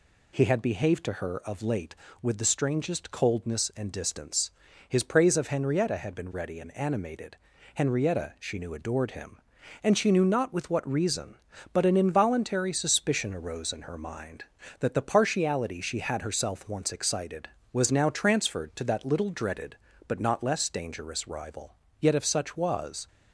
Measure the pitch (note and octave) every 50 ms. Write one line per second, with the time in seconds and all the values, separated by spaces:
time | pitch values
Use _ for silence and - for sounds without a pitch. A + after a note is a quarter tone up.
0 | _ _ _ _ _ _ - - B2+ G#2 B2+ A#2 - B2 G#2+ F#2 C#3+ D#3 E3 -
1 | - A#2 G2 - G2+ F2+ F2+ - - A2 G#2 F#2 A2 A2 A#2 G2 E2 - - _
2 | - - - - - A#2+ A2+ G#2 A2 - - - D3 C3+ D3+ D#3 D3+ - F3 -
3 | - - - - C3+ A#2+ A#2 A2+ - A#2+ A2+ A2 - - - - G#2+ G2 - G2+
4 | E2+ - - - D2 C#2+ - - - - _ _ - - - - - _ - B2+
5 | - _ - D#3+ E3 F3+ D#3+ D#3+ C3+ - C#3 C#3 C#3 C#3 C#3+ F3+ A3 A#3 G3+ -
6 | - G#2 F2+ F#2 F2 F#2 F2+ F2+ E2+ - E2 E2 E2 E2 - - C#3 D3 C#3+ G#2+
7 | F2 D#2+ D#2+ - D#2+ D#2+ - _ _ _ _ _ - - _ - D3+ C3+ B2 B2
8 | C3+ D#3+ F3 - D2+ D2 - _ - - - G2 F2+ E2+ D#2 D2+ - A2+ A#2+ C3
9 | B2+ A2 - D#2 D2 - - - _ _ _ _ - - - - - G#3+ G#3 -
10 | - G#3+ F#3+ F#3 F#3+ F#3 G#3 A#3+ B3+ - - F3+ - - E3+ E3 - C#3 C3+ D3
11 | F3 F3+ C#3+ - C#2+ - - _ _ _ - - - - _ F#3 F3 F#3 F#3 F#3+
12 | F#3+ F#3+ E3 G3 G#3 A#3 B3 B3 G#3+ - G3+ F#3+ F#3 F#3+ E3 - - D3 - -
13 | - D#3+ C#3 - - G#2 F#2+ F2 E2 F2 E2 E2 D#2+ - - D#2 - - E2+ D#2+
14 | D#2 D#2+ D#2+ D#2 D#2 D#2 E2 - - _ _ _ - - - - - B2 - C#3
15 | - - - G#3 A3 - - G3 E3 D3 D3 C3+ A#2+ G2 F2+ F2 - - - G#2+
16 | - - B2+ A2+ - A2+ - - - G#2+ F#2+ - - - G#2 G2 F2+ - F#2+ -
17 | - - - F#2+ F2 - - D#2 - - - _ _ _ - B2 B2+ - C3+ C#3
18 | D3 D#3 D3 - - G3+ A3 A3 - - - F2 D#2+ D#2 - - A#2+ A#2 A2+ G#2+
19 | - C3 D3 D#3+ G#3 G3+ E3+ - A#2+ G2+ F2+ - - C#2+ - _ _ _ _ -
20 | - - A#2 F#2+ G#2+ A#2 A#2+ - A#2+ B2 D#3 - - - - F#2 E2+ E2 D2 -
21 | D#2 D#2 D#2+ - - - D#2+ D#2 D2+ D#2 - D2 D2 - _ _ _ _ _ _
22 | D3+ D3+ D3 C#3+ - - - D#3 C#3+ - - E3 E3+ F3+ C#3 D#2+ D2+ D2 D2 -
23 | - _ _ _ _ _